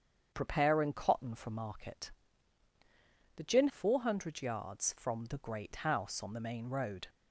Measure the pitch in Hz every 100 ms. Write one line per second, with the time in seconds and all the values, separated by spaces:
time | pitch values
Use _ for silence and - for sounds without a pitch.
0 | _ _ _ - 143 - 147 156 147 -
1 | - - 131 113 - 110 113 - - -
2 | - - _ _ _ _ _ _ _ _
3 | _ _ _ - 156 240 285 - 190 262
4 | 240 202 165 - 127 110 95 101 - -
5 | 131 113 117 139 - 110 104 - 156 127
6 | 98 - 101 113 113 117 120 135 113 92
7 | - _ _